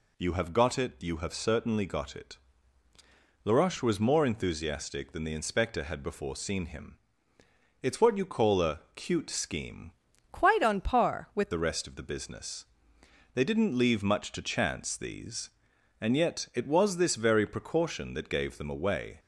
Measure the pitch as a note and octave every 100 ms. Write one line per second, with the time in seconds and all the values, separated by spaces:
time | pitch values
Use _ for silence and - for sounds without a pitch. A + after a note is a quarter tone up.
0 | _ _ F2 F2 E2+ G2 B2 C3+ B2 -
1 | E2+ D#2+ E2 - - A2+ A#2 G#2+ F#2+ D#2+
2 | C#2+ - - - _ _ _ _ _ -
3 | _ _ _ _ G2+ A#2+ F3+ - A#2+ G2
4 | A2 D#3 C#3 A2 F#2 D#2 D#2 C#2+ - C#2+
5 | C#2 E2 D#2+ D#2 - - A2+ E2+ D2 D2+
6 | C#2+ - C#2+ C2 - G2 D#2+ C#2+ - -
7 | _ _ _ _ _ _ _ _ C3+ -
8 | A#3 G3+ F#3 - A2 F#2+ E2 D2 _ -
9 | - E3+ - - - E2 B1 G1+ - _
10 | _ _ _ - F4+ A4 A#3+ G3+ - B3
11 | F3+ - - - G3+ E2+ D#2+ D#2 - C2+
12 | C#2+ C#2 - A1+ - - - _ _ _
13 | - _ _ - D#3 A3 A3 B2 B2 A2+
14 | G2+ G2+ - - - - F#2 B1+ - -
15 | B1 G1+ G#1 A2+ - _ _ _ _ _
16 | A2 C3+ E3 - - B2 B2 D#3+ G#3 F3
17 | F3 A2 A2+ A2 G2+ G#2+ - D#3 E3+ -
18 | C2 C2 - D2 C#2 - D2 C#2+ F#2+ D#2+
19 | A1 -